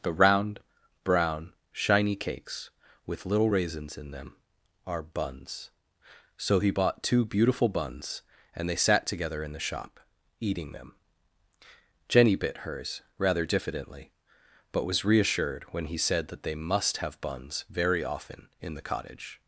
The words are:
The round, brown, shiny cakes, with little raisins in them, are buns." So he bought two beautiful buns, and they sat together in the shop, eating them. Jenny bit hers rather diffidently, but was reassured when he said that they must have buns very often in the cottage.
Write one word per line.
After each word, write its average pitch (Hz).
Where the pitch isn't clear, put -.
The 85
round, 98
brown, 85
shiny 104
cakes, -
with 85
little 107
raisins 80
in 73
them, 69
are 85
buns." 69
So 98
he 101
bought 95
two 123
beautiful 113
buns, 73
and 85
they 85
sat -
together 80
in 76
the 76
shop, -
eating 87
them. -
Jenny 120
bit 73
hers -
rather 90
diffidently, 78
but 78
was 92
reassured 98
when 85
he 82
said 82
that -
they 78
must 85
have 80
buns 67
very 87
often -
in 82
the 71
cottage. -